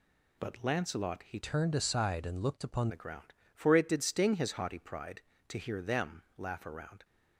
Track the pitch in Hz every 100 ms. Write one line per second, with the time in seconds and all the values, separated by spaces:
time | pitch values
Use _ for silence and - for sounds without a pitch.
0 | _ _ _ _ - - 123 160 175 107
1 | 95 85 - 104 - 147 165 147 - 123
2 | 104 85 82 90 117 - - 120 117 82
3 | - 76 - - _ - 151 160 160 156
4 | - - 202 196 127 - 90 85 - 82
5 | 80 98 _ _ _ 107 120 98 90 123
6 | 78 82 _ - 92 87 - 80 80 101
7 | - _ _